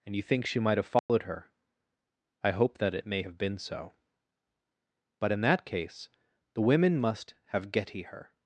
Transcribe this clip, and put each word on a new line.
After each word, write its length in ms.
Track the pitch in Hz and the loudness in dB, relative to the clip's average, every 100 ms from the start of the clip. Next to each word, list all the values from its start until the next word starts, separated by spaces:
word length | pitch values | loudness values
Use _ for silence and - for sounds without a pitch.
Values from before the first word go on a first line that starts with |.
And 100 | - | -4
you 60 | 101 | -6
think 240 | - 131 | 0 0
she 140 | 120 120 | 0 0
might 180 | 110 104 | 2 2
have 80 | |
followed 380 | - 120 - 117 | 2 0 2 0
her? 280 | 90 82 - _ _ _ _ _ _ _ _ _ | 0 -10 -12 _ _ _ _ _ _ _ _ _
I 80 | 104 | -2
hope 280 | 92 123 - | 2 0 2
that 160 | 101 | -2
it 120 | 90 104 | -2 -4
may 160 | 98 | -4
have 160 | 95 87 | -4 -4
been 200 | 98 98 | -4 -4
so. 360 | - 82 80 _ _ _ _ _ _ _ _ _ _ _ _ _ | -8 -10 -10 _ _ _ _ _ _ _ _ _ _ _ _ _
But 120 | 104 | -2
in 100 | 104 | 2
that 240 | 113 180 | 2 2
case 440 | - 92 80 - - _ _ _ _ | 0 -6 -6 -12 -20 _ _ _ _
the 80 | - | 0
women 360 | 110 151 180 160 | 4 6 4 2
must 380 | 117 110 - _ _ | 0 -2 -10 _ _
have 240 | 101 101 | -6 -2
getty 320 | 107 98 95 | -4 -4 -12
her." 280 | - - - _ | -12 -16 -18 _